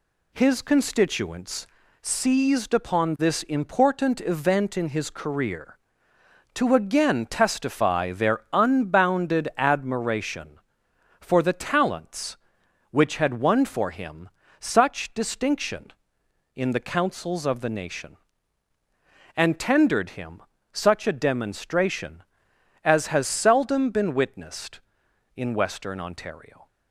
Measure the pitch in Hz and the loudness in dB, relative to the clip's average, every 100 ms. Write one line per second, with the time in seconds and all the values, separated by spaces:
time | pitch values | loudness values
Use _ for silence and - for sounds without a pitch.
0 | _ _ _ - 262 254 - 285 - - | _ _ _ 2 2 2 2 2 2 0
1 | 190 - 90 85 92 - - _ _ _ | 0 0 -6 -8 -12 -12 -14 _ _ _
2 | - - 262 262 269 269 214 175 - 175 | -8 -4 0 2 2 0 0 -2 0 0
3 | 165 156 160 156 - 147 147 - 277 269 | 0 2 0 0 -4 -4 -2 2 2 2
4 | 269 240 - 165 151 196 202 - 165 147 | -2 -2 -4 0 2 2 0 -2 -2 -4
5 | 143 - 151 143 120 85 71 - _ _ | -6 -8 -6 -2 -2 -4 -12 -20 _ _
6 | _ _ _ _ _ - 247 254 196 269 | _ _ _ _ _ -2 4 4 4 2
7 | 302 135 113 - 220 - - - 101 87 | 2 0 -4 2 2 2 -8 0 2 2
8 | 90 92 110 110 _ 185 226 262 202 190 | -2 0 0 0 _ 2 4 2 4 4
9 | 185 185 175 160 147 - 135 143 131 127 | 4 0 0 -2 -2 0 0 2 0 -4
10 | 117 110 - 87 78 73 _ _ _ _ | -2 -2 -4 -10 -14 -20 _ _ _ _
11 | _ _ - 175 160 180 - 294 226 82 | _ _ 2 2 4 -2 0 2 2 -2
12 | - - - - _ _ _ _ _ 135 | -10 -12 -12 -14 _ _ _ _ _ 2
13 | 151 - 151 123 143 233 277 - 95 85 | 2 2 -2 0 2 2 0 -2 -4 -6
14 | 82 78 90 _ _ _ - 226 262 - | -12 -12 -20 _ _ _ 2 4 4 0
15 | - - 226 - 262 294 - 80 - _ | -8 -6 -6 -2 -2 -2 -4 -10 -14 _
16 | _ _ _ _ _ - 127 123 - 175 | _ _ _ _ _ -4 -2 -2 -2 -2
17 | 185 - 170 175 147 120 120 110 87 - | -2 -4 -6 -4 -2 -2 -4 -6 -8 -12
18 | - - _ _ _ _ _ _ _ _ | -14 -20 _ _ _ _ _ _ _ _
19 | _ _ - - 165 160 - 285 294 127 | _ _ -10 0 0 0 2 4 4 2
20 | 92 - 82 85 _ _ _ - - - | -2 -8 -14 -16 _ _ _ 0 2 2
21 | 226 143 147 127 107 95 - 170 190 - | -2 0 0 0 -4 -8 -4 0 0 -4
22 | 78 82 _ _ _ _ _ _ 160 156 | -10 -14 _ _ _ _ _ _ 2 2
23 | - 156 131 - 214 247 269 277 262 214 | 4 0 0 2 4 4 2 0 0 0
24 | 202 131 131 - 80 - - - _ _ | 0 2 0 -2 -14 -14 -14 -18 _ _
25 | _ _ _ - 123 107 95 - 98 95 | _ _ _ -8 -4 0 -2 -2 -8 -6
26 | 87 87 87 80 - - - _ _ | -8 -10 -14 -16 -20 -20 -20 _ _